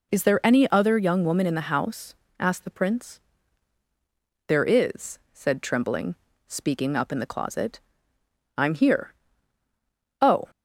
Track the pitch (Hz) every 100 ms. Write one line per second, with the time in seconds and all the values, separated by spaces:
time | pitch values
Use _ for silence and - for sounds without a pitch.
0 | _ 202 - 202 226 254 269 196 208 220
1 | 185 185 165 180 185 160 151 143 196 -
2 | - _ _ _ 180 185 - - 190 240
3 | - - _ _ _ _ _ _ _ _
4 | _ _ _ _ - 151 - 240 175 -
5 | - - _ - - 135 - 127 117 82
6 | 175 175 _ _ _ - - 135 135 143
7 | 131 135 - - - - 226 - _ _
8 | _ _ _ _ _ - 143 156 269 180
9 | - _ _ _ _ _ _ _ _ _
10 | _ _ 269 180 - _